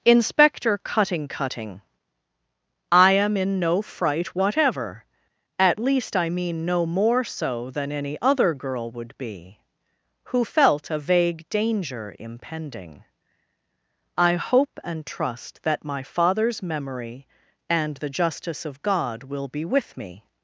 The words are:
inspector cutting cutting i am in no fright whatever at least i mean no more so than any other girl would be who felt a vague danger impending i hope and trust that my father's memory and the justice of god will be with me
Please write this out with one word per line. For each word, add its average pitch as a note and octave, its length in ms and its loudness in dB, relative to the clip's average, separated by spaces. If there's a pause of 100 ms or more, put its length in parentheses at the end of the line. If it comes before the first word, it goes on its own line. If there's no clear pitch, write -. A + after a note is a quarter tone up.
inspector A#3+ 760 4
cutting E3+ 480 0
cutting A2 540 -6 (1080)
i F#3 200 8
am G3+ 260 2
in F#3+ 220 0
no F3 240 2
fright D#3+ 500 -2
whatever F3+ 720 0 (540)
at F#3 200 4
least C4 380 0
i E3+ 140 2
mean F3 360 -2
no F3 220 2
more A3 380 2
so B2 440 -4
than C#3 220 -4
any C#3+ 300 -4
other B3 340 2
girl B2 380 -4
would A#2+ 240 -8
be G2 420 -10 (680)
who B3 180 0
felt E3+ 480 4
a D#3 80 0
vague E3+ 500 2
danger F3 680 -2
impending A2+ 880 -10 (1120)
i F3 160 4
hope B3+ 480 0
and D#3+ 200 -6
trust - 600 -8
that D#3 200 -2
my C#3+ 200 -6
father's F#3+ 580 0
memory C3+ 640 -6 (420)
and D3+ 300 -2
the D3 140 -6
justice D#3+ 560 -2
of C#3 180 -8
god C3 400 0
will C#3 240 -6
be D3 160 -6
with A3+ 340 -2
me G2 280 -10 (200)